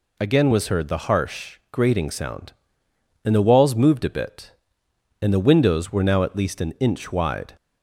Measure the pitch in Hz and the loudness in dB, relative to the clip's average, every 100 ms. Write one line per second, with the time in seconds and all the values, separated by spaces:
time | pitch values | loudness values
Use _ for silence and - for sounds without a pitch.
0 | _ _ 104 135 143 107 - 90 76 82 | _ _ -2 2 2 2 0 -4 -2 -6
1 | - 98 69 - - - _ - 123 110 | -2 -2 -2 -10 -18 -20 _ -2 0 0
2 | 73 - 67 50 - _ _ _ _ _ | -4 -6 -10 -10 -16 _ _ _ _ _
3 | _ _ 110 110 104 127 143 113 143 135 | _ _ 0 2 6 6 4 2 2 2
4 | 80 - - - - _ _ _ _ _ | -4 -6 -8 -12 -20 _ _ _ _ _
5 | _ _ 104 98 104 165 113 82 85 101 | _ _ -2 2 4 4 4 0 -2 -2
6 | 95 95 92 101 95 - 82 - 127 87 | 0 0 0 -4 -6 -4 -8 -2 -2 -2
7 | - 90 80 52 - _ _ _ | -6 -4 -4 -6 -12 _ _ _